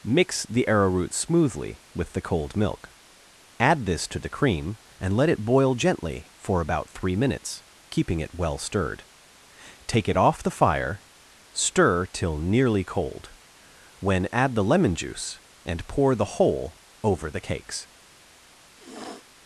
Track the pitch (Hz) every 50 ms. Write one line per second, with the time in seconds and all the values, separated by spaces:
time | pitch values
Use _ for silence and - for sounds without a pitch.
0 | - 98 123 170 180 - - - - - 104 123 - - 107 104 98 95 92 92
1 | 85 - - - - - 165 170 165 127 95 76 62 52 53 - - - - 87
2 | 85 - - 98 - - 95 82 73 71 - 101 - 85 - - - - - -
3 | - - - - - - - - - - - - 113 139 170 147 113 95 85 76
4 | - - - 78 76 82 - - 147 135 95 76 69 87 110 - - - - -
5 | 95 92 98 117 143 165 147 - 104 110 127 135 135 131 131 120 113 180 165 -
6 | - 80 67 62 - - - - - - 98 87 82 76 85 76 - - - -
7 | - 92 90 98 135 135 85 - - - - - - - - - - - - 165
8 | 156 - 90 82 76 - - 85 90 78 71 71 - - - 104 82 58 50 -
9 | - - - - - - - - - - - - - - - - - - - -
10 | - - 147 - 101 143 156 - - 190 - - 151 104 80 69 64 67 95 -
11 | - - - - - - - - - - - - - - - 190 175 123 90 87
12 | 92 - - - - 85 78 73 80 90 104 123 135 120 110 98 90 - - 98
13 | 80 - - - - - - - - - - - - - - - - - - -
14 | 95 98 95 90 92 - - 120 131 135 120 110 98 101 151 196 175 110 82 -
15 | 65 65 53 - - - - - - - - - - - 82 82 - - - -
16 | 139 135 131 104 104 - - - 190 135 80 65 62 - - - - - - -
17 | - 107 95 - 80 78 69 92 - - 87 65 - - - - - - - -
18 | - - - - - - - - - - - - - - - - - - - -
19 | - - - - - - - - -